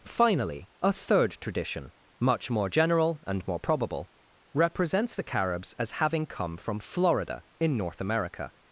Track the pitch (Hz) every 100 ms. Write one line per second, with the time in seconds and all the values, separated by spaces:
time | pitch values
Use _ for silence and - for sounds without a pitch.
0 | - - 233 170 95 71 82 _ 190 190
1 | - 202 110 - - 90 80 82 67 _
2 | _ _ 123 117 - 113 98 156 165 170
3 | 160 156 - 95 - - - 151 113 71
4 | 90 _ _ _ _ 139 165 - 170 190
5 | 233 - - 113 95 87 - - 117 -
6 | 156 156 156 - 87 82 - 104 - -
7 | 180 127 90 62 - _ 165 127 87 -
8 | 98 110 87 - 69 _ _